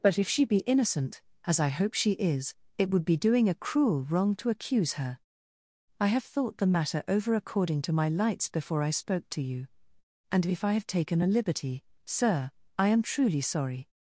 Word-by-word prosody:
But 200 -4 +5
if 200 -1 +2
she 285 +7 +4
be 210 -6 +3
innocent, 210 - +1 0.2
as 170 -3 +3
I 150 -2 +2
hope 190 - -1
she 210 - +3
is, 155 -9 -2 0.2
it 195 -2 +1
would 190 -4 +1
be 170 -1 +3
doing 225 +6 +4
a 180 - +1
cruel 230 - +1
wrong 180 +8 +1
to 235 +4 -3
accuse 220 - 0
her. 130 -3 -6 0.8
I 205 - +3
have 240 +5 +1
thought 260 -3 -3
the 200 - 0
matter 165 -4 +1
over 210 +3 +1
according 180 -8 -1
to 165 - -2
my 155 0 +2
lights 205 +5 0
before 155 -1 -2
I 150 - 0
spoke 175 +3 -2
to 150 - -3
you; 130 -1 -6 0.6
and 185 -1 +3
if 180 0 -2
I 205 0 +2
have 215 -1 -1
taken 170 -1 0
a 175 - +2
liberty, 170 - -1 0.2
sir, 160 - 0 0.3
I 195 +1 +4
am 225 +2 +5
truly 220 - +1
sorry." 130 -2 -3
185 Hz, 200 wpm, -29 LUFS, 150-215 Hz, 0.8 s, But